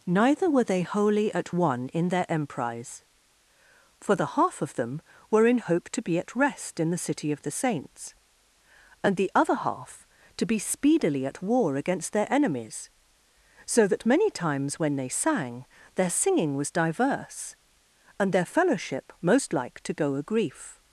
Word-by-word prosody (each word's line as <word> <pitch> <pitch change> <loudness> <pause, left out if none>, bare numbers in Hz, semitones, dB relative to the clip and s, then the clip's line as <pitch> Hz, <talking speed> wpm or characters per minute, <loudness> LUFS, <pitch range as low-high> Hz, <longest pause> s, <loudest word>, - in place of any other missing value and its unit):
Neither 255 - +4
were 265 -6 +4
they 190 -4 0
wholly 210 +3 +1
at 175 0 -4
one 150 -8 0
in 165 +4 -1
their 180 -1 0
emprise: 120 -6 -5 1.0
for - - +2
the 295 - -3
half 350 - +2
of 160 - -5
them 135 +7 -5 0.3
were 220 +1 +6
in 245 +1 +5
hope 175 -4 -2
to 255 - -4
be 175 -7 -1
at 180 - -6
rest 280 -9 0
in 165 0 0
the 175 -2 -2
City 150 -1 -3
of 150 - -8
the 145 - -5
Saints, 255 - -4 0.9
and 200 -2 +3
the 195 -2 +1
other 315 - +5
half - - -7 0.3
to - - 0
be 225 - 0
speedily 215 - +2
at 135 - -8
war 230 - +2
against 165 +4 -3
their 210 -1 0
enemies, 145 - -1 0.7
so 220 -4 +4
that - - -2
many 345 - +4
times 145 - -3
when 150 -3 0
they 130 -2 -5
sang 130 - -1 0.3
their 185 -2 +1
singing 310 - +2
was 145 +1 -3
diverse, 170 - -2 0.6
and 195 -1 +2
their 180 -3 +2
fellowship 255 - 0
most 190 +5 +3
like 140 -7 -4
to - - -5
go 145 -4 -1
agrief. 215 +12 -4
180 Hz, 165 wpm, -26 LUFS, 150-235 Hz, 1.0 s, were